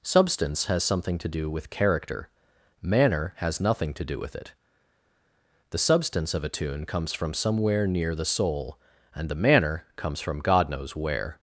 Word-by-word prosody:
Substance 170 - +3
has 90 -1 +1
something 90 -2 0
to - - -5
do 80 -1 -4
with 80 +1 -6
character. - - 0 0.5
Manner 95 - +3
has 85 0 -3
nothing 100 -7 0
to - - -7
do - - -5
with - - -9
it. - - -12 1.2
The - - -5
"substance" 155 - +3
of 85 -4 -3
a 75 - -3
tune 75 +1 -5
comes 85 -2 -3
from 80 -2 -3
somewhere 110 0 +1
near 85 -3 -1
the 80 0 -4
soul, 75 -3 -1 0.4
and 80 +2 -6
the 75 +3 -5
"manner" 85 - +5
comes 80 -2 -5
from 75 0 -5
God 90 -2 +4
knows 70 -1 -7
where. 75 -2 -4
80 Hz, 170 wpm, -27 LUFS, 75-95 Hz, 1.2 s, manner